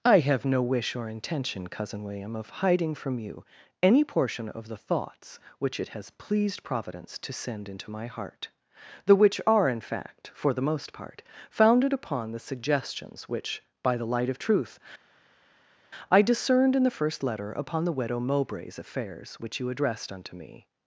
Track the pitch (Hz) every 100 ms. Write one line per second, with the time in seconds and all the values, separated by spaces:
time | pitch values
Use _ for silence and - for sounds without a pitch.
0 | 247 202 135 131 139 131 123 127 - 123
1 | 113 110 - 156 131 98 90 - 104 104
2 | 104 101 101 113 110 - 190 180 160 151
3 | 139 123 107 - - - _ _ 185 254
4 | 294 175 127 - 110 - 110 110 _ 160
5 | 87 - - - - _ 135 - - 107
6 | - _ - 208 208 - - 120 - 87
7 | - - - 123 - 107 101 98 - 107
8 | 117 117 101 _ - _ _ - - -
9 | - 196 208 - - 220 151 117 - 107
10 | - _ - - 147 127 139 156 - -
11 | - - _ - - - 220 240 269 262
12 | - 135 113 113 - 127 123 143 - -
13 | - - - 117 - - _ _ 127 120
14 | 113 120 123 127 - 202 113 - - -
15 | _ _ _ _ _ _ _ _ _ -
16 | - 196 208 240 - 254 262 262 254 -
17 | 151 - 127 107 104 - 147 160 175 135
18 | 117 120 123 143 135 95 - - - 135
19 | 107 85 110 - 113 - 123 127 139 107
20 | - 95 87 90 64 55 _ _